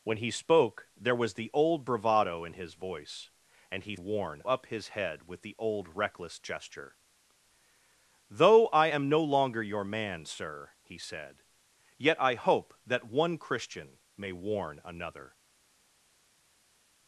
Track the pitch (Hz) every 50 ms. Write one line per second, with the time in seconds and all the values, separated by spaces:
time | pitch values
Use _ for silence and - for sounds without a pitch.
0 | _ 110 110 101 117 117 104 - - - 165 165 135 110 - - - _ _ -
1 | 101 123 123 117 120 110 - - 110 110 - 147 156 165 170 147 127 131 123 110
2 | 101 113 110 107 101 90 85 85 85 85 80 92 90 80 - - 92 92 87 78
3 | 71 - - - - - _ _ _ _ _ _ _ _ 92 98 90 104 104 87
4 | 87 98 107 104 95 80 76 73 - 101 131 127 - - 120 110 95 - - 110
5 | 98 85 76 67 - - 90 - - 107 - - 113 113 107 104 92 - 87 98
6 | 104 98 - - 87 82 - - - - 85 76 - - - 73 71 69 _ _
7 | _ _ _ _ _ _ _ _ _ _ _ _ _ _ _ _ _ _ _ _
8 | _ _ _ _ _ _ 104 107 160 196 226 226 226 - - 156 156 160 156 147
9 | 139 139 147 156 165 147 139 139 139 131 113 113 110 101 101 104 98 98 107 110
10 | 107 101 92 82 76 - - - 95 80 73 73 71 - _ _ _ _ 90 82
11 | - - 87 80 76 69 71 _ _ _ _ _ _ _ _ _ _ _ _ _
12 | 120 151 160 - 131 131 123 - - 185 160 107 87 _ - _ _ 107 127 120
13 | - 110 113 139 165 170 170 151 - - 135 113 - - - 113 - 67 65 _
14 | _ _ _ - 101 95 92 87 90 104 107 101 90 78 73 76 - 90 87 85
15 | 87 82 - 73 67 64 _ _ _ _ _ _ _ _ _ _ _ _ _ _
16 | _ _ _ _ _ _ _ _ _ _ _ _ _ _ _ _ _ _ _ _
17 | _